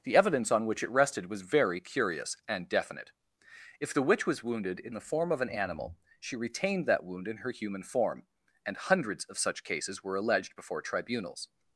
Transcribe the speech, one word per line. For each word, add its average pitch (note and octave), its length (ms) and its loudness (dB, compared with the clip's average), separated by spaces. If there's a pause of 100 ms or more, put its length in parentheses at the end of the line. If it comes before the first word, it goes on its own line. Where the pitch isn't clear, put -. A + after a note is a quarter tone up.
The A#2 120 0
evidence D#3 360 6
on A2 140 4
which A2 180 0
it - 60 -4
rested A#2+ 400 2
was G2+ 120 -6
very F#2 380 4
curious F2+ 560 -2 (120)
and F#2 200 -4
definite. - 440 0 (680)
If - 140 -6
the D3 80 4
witch D3+ 240 4
was D3 180 0
wounded G#2+ 360 -2
in A#2+ 160 -10
the G#2+ 80 -6
form E3 300 -2
of C#3 100 0
an B2 80 0
animal, F2 500 -4 (220)
she - 160 -8
retained D#3 520 -2
that A2 160 4
wound F#2 240 -8
in A2 100 -8
her B2+ 140 -6
human G2 320 -6
form, F2+ 400 -2 (420)
and G2 120 -6
hundreds B2+ 480 0
of - 120 -12
such - 260 -4
cases F#2 400 -6
were F#2+ 120 -4
alleged G2+ 400 0
before E2+ 260 -8
tribunals. A2 680 -6 (260)